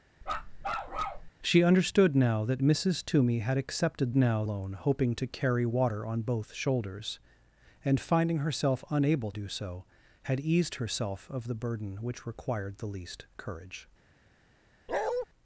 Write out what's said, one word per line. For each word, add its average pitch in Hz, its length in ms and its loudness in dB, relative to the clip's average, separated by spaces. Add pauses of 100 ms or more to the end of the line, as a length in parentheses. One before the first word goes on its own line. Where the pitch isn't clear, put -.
(1400)
She 170 200 6
understood 185 500 6
now 117 300 4
that 127 180 0
Missus 151 400 2
Toomey 120 380 2
had 131 180 0
accepted 135 560 -2
now 117 300 4
loan 101 320 -4
hoping 127 440 0
to 131 100 -4
carry 120 400 0
water 113 400 0
on 113 160 -2
both 113 320 -4
shoulders, 110 640 -2 (680)
and 135 160 4
finding 165 380 2
herself 139 500 0
unable 143 420 2
do 101 160 -6
so, 92 380 -8 (380)
had 135 180 0
eased 160 360 2
herself 104 540 -6
of 120 160 -6
the 120 80 -4
burden 110 460 -4
which 120 260 -6
required 104 520 -6
the 110 100 -6
least 95 380 -10 (100)
courage. 90 520 -12 (1600)